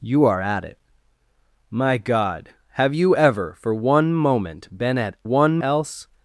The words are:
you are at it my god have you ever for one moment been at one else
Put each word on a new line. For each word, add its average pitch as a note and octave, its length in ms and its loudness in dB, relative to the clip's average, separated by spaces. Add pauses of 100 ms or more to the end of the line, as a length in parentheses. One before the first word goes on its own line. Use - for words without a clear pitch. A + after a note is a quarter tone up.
you C3+ 220 2
are F#2+ 160 2
at G2 240 -4
it - 140 -18 (880)
my C3 300 -2
god G2+ 500 -4 (260)
have C#3 200 0
you F3+ 200 2
ever G#2 460 2
for A2 140 -2
one D3 400 2
moment A#2+ 600 -2
been B2 220 -2
at G#2+ 240 -4
one D3+ 400 2
else D3 500 -4 (160)